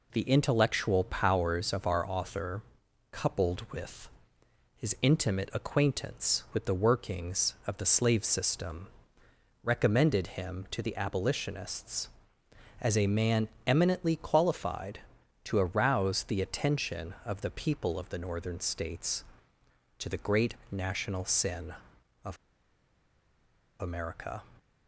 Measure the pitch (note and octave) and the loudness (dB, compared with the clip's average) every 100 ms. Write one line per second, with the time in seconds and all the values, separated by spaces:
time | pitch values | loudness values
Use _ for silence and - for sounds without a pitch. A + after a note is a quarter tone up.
0 | _ A2+ A2+ C3+ C#3+ A2+ A2 - - F#2+ | _ -4 4 4 4 4 4 2 2 2
1 | F#2 - F#2+ F#2+ E2+ E2+ - F#2 - F2 | 2 2 2 4 2 0 -2 -2 0 0
2 | F2 F#2 F2+ - F2+ F#2+ - - _ _ | 0 -4 -4 -6 -6 -8 -12 -20 _ _
3 | _ - - - F2 F2+ - - F2 - | _ -4 -2 0 0 0 -8 -10 -10 -14
4 | - - - _ _ _ _ _ G#2+ - | -20 -20 -20 _ _ _ _ _ -8 0
5 | B2+ D#3+ - F#2+ F#2+ G#2+ - - D3 - | 4 4 2 0 -2 -6 0 2 2 0
6 | - - - - - G#2 - F#2 A2 A#2+ | -8 -6 -2 -2 -2 -4 -2 2 4 2
7 | - F2+ F2 F2+ - - - G2+ G2 - | 0 -6 -4 -2 -4 -4 -8 -4 0 2
8 | A#2+ A2+ - - F2+ - F2+ E2 G2 - | 4 2 0 -2 -2 -4 -8 -10 -14 -20
9 | _ _ - _ _ _ A2+ A#2+ A#2 A2 | _ _ -20 _ _ _ -2 2 4 6
10 | D#3 G#2 F2+ - F#2 F#2 F#2+ - G#2+ G#2 | 4 4 -2 -8 -8 -8 -8 -6 -4 -4
11 | G2 F#2+ G#2 D3 - F#2+ G2+ - - - | -2 0 0 0 -6 -8 -10 -10 -8 -8
12 | - - _ _ _ - - - A#2 G#2+ | -8 -14 _ _ _ -20 -20 -4 0 4
13 | G2+ G#2+ A2 A2 A2 - - C#3 F3 F3+ | 4 4 4 2 0 -2 2 6 6 4
14 | E3 D#3+ - D#3 F3 - - - G2 A2+ | 0 -2 2 4 4 0 -4 -6 -8 -12
15 | - - _ _ - G#2+ F2+ A2 B2+ B2 | -18 -20 _ _ 0 2 2 2 4 4
16 | F#2+ F#2 - G2 F#2 - C#3+ D3 - E2+ | 2 0 -2 -2 -2 0 0 2 -2 -6
17 | E2 - A#2+ G2 F2+ - - C#3+ F2+ E2+ | -8 -10 -8 -4 -4 -4 -4 0 -2 -2
18 | F2+ F#2 F2+ E2+ F2+ E2+ - - E2 E2+ | -6 -6 -4 -6 -6 -6 -6 -4 -6 -6
19 | - - - - _ _ _ _ _ _ | -6 -8 -10 -20 _ _ _ _ _ _
20 | - F2+ - G#2 A#2 - - G2 F#2+ F#2 | -6 -4 2 2 2 -4 -10 -4 -4 -4
21 | - F#2+ F#2 - F#2+ F2 E2 E2 - - | -4 -4 -2 -2 -2 -4 -10 -14 -18 -20
22 | _ _ G2+ F2 _ _ _ _ _ _ | _ _ -14 -14 _ _ _ _ _ _
23 | _ _ _ _ _ _ _ _ F2 E2+ | _ _ _ _ _ _ _ _ -6 -4
24 | E2 - - A2 - - _ _ | -6 -8 -10 -10 -12 -20 _ _